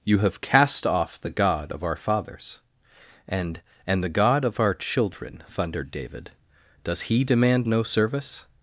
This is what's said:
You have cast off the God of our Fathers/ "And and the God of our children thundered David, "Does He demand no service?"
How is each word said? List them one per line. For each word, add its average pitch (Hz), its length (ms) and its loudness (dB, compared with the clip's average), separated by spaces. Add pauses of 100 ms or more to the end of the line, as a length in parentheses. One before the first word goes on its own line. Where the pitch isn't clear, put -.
You 104 160 2
have 101 220 0
cast - 460 4
off 85 320 0
the 87 100 -8
God 80 420 0
of 76 120 -8
our 82 120 -2
Fathers/ - 640 -6 (680)
"And 87 340 -4 (240)
and 92 180 2
the 90 60 -2
God 117 340 2
of 117 160 -2
our 107 140 2
children 85 720 -4
thundered 82 440 -4
David, - 400 -10 (520)
"Does - 200 -2
He 117 200 2
demand 123 440 4
no 113 180 2
service?" 110 640 -2 (180)